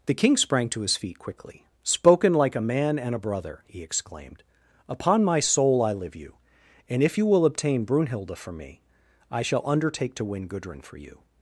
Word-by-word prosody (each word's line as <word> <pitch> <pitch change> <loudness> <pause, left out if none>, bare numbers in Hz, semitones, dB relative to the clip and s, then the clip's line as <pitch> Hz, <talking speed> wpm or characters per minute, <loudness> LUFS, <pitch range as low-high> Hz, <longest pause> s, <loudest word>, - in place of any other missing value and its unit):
The 145 - 0
King 225 - +4
sprang 130 - +1
to 115 - -5
his 100 - +1
feet 95 -4 -12
quickly. - - -16 0.2
"Spoken 175 +2 +5
like 140 -4 +2
a 115 - -2
man 140 +6 -1
and 125 -3 -5
a 115 - -5
brother!" 100 -4 -8
he 90 - -16
exclaimed. 80 - -8 0.4
"Upon 205 +5 +1
my 170 -5 +2
soul, 135 -4 +3
I 110 -2 0
live 90 -5 -9
you! - - -18 0.5
And 125 +3 -1
if 160 +7 +1
you 215 - +2
will 190 -6 +4
obtain 140 -6 0
Brunhilde 130 - -3
for 90 - -13
me, 80 -2 -16 0.5
I - - -4
shall - - -2
undertake 150 -3 -2
to 110 - -6
win 100 -2 -8
Gudrun 90 -7 -12
for - - -19
you." 70 -3 -20
130 Hz, 200 wpm, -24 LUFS, 100-155 Hz, 0.5 s, Spoken